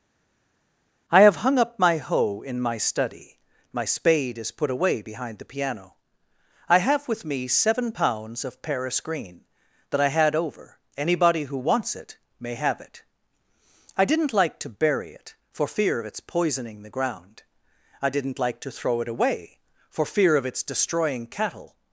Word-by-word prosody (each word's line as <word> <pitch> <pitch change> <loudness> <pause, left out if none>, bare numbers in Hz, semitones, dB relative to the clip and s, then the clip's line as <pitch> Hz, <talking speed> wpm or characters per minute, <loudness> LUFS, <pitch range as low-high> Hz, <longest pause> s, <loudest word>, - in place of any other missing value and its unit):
I 185 +3 +9
have 205 -4 +9
hung 260 +4 +2
up 235 -2 +1
my 175 -3 +5
hoe 100 -7 -1
in 125 -2 -6
my 120 -1 -1
study; 110 - -2 0.3
my - - -3
spade 140 -8 +2
is 115 -1 -3
put 150 -3 -3
away 130 - +1
behind 110 0 -9
the - - -14
piano. 125 -9 -6 0.7
I 175 +1 +7
have 285 +6 +1
with 225 -6 -3
me 135 -5 -4
seven 225 - +3
pounds 115 - -2
of 130 -2 -9
Paris 130 -5 -1
Green 125 - -8 0.5
that 140 - +1
I 145 - +5
had 155 +1 +3
over. 160 -1 -4 0.2
Anybody 170 +1 +3
who 140 -1 -6
wants 160 - +1
it - - -14 0.2
may 120 0 -6
have - - -1
it. - - -18 0.9
I 190 - +5
didn't 300 0 +1
like 185 -5 +2
to 145 - -7
bury 150 +7 0
it - - -18 0.2
for 150 - -2
fear 210 - 0
of 110 - -9
its 105 - -7
poisoning 130 -11 -3
the 105 - -17
ground. 110 -6 -5 0.6
I 140 - +1
didn't 135 -1 -3
like 125 -2 -2
to 135 - -7
throw 120 -2 -2
it 120 - -6
away 115 - -2 0.3
for 155 - -1
fear 180 -4 +4
of 135 -3 0
its 130 - -1
destroying 150 -8 0
cattle. - - -6
140 Hz, 170 wpm, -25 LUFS, 120-170 Hz, 0.9 s, I